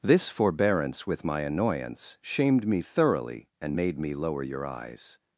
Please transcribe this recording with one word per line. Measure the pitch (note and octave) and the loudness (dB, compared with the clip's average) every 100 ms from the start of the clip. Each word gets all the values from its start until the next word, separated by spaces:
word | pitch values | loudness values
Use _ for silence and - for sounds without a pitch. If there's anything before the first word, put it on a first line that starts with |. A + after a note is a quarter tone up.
This | G2 F3+ - | 6 4 4
forbearance | - G#2 D#2+ G#2 F#2 C#2 - | 0 0 4 2 2 0 -4
with | - D#2+ | -4 -4
my | E2 D2+ | -2 -2
annoyance | D2 D#2 A2 D2 B1 B1 - - | -2 0 0 -2 -6 -10 -14 -14
shamed | - - C#3 C3 G#2+ | -6 2 4 4 4
me | F#2+ | 0
thoroughly | E2 - D#3 D#2+ A#1+ A#1 - _ | 0 2 4 2 -2 -10 -14 _
and | D2+ | -4
made | D2 F2+ D2+ | 0 0 -2
me | D2+ | -4
lower | C#2+ D#2+ C#2+ | -2 -4 -4
your | C2+ C2+ | -6 -6
eyes. | C#2 B1 A#1 A#1 - - _ | -6 -8 -12 -14 -18 -20 _